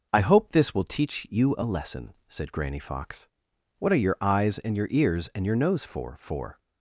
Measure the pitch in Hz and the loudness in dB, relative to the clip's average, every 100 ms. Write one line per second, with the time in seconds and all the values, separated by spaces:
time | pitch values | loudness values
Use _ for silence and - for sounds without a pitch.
0 | _ 107 98 208 - 165 143 101 90 - | _ 2 6 4 6 2 4 0 -2 -2
1 | 147 - - 104 135 - 120 85 - - | -2 -4 -4 0 2 2 -2 -4 -4 -8
2 | 58 - _ - 73 - 71 71 - 67 | -12 -18 _ -8 -6 -4 -4 -6 -8 -10
3 | 69 - - _ _ _ _ _ 190 180 | -10 -16 -20 _ _ _ _ _ 0 2
4 | 95 - 98 101 104 98 113 104 104 135 | 2 0 2 2 2 -2 -4 -4 0 2
5 | 131 85 82 - 95 113 156 190 - 73 | 2 0 -4 -4 -2 0 0 -2 -4 -10
6 | 62 71 - 73 55 - _ _ | -10 -12 -8 -8 -8 -14 _ _